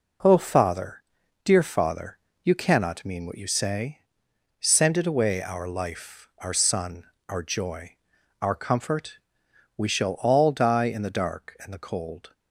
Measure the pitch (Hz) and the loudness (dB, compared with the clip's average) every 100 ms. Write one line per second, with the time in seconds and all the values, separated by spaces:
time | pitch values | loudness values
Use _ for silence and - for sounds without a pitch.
0 | _ _ 190 180 - 147 98 90 95 - | _ _ 6 6 6 2 4 0 -8 -14
1 | _ _ _ _ - 185 160 - 82 85 | _ _ _ _ 4 4 4 0 -2 -2
2 | 87 - _ _ - 180 - 143 87 85 | -10 -16 _ _ 0 0 4 2 2 -6
3 | 98 90 85 - 98 - 101 101 123 - | -8 -8 -8 -10 -6 -2 -2 -4 -6 -12
4 | _ _ _ _ _ _ - - 160 165 | _ _ _ _ _ _ 2 4 4 2
5 | 175 143 110 92 - 90 90 90 90 85 | 0 2 2 0 -6 -8 -6 -4 -6 -8
6 | - - - _ 92 90 - 104 90 87 | -16 -20 -20 _ -6 0 0 0 -4 -10
7 | - _ - 92 85 - 92 80 87 _ | -18 _ -8 -8 -4 -4 -4 -8 -14 _
8 | _ _ _ _ 98 98 - 123 - 156 | _ _ _ _ -4 -2 0 -2 0 -6
9 | - - _ _ _ _ _ - 107 - | -6 -20 _ _ _ _ _ -6 -4 0
10 | 98 90 120 135 156 131 120 117 117 110 | -2 0 2 4 4 4 2 2 0 -4
11 | 101 101 87 85 - - - 95 - 98 | -4 -2 -4 -6 -16 -18 -16 -14 -8 -8
12 | 82 85 - _ _ | -8 -12 -18 _ _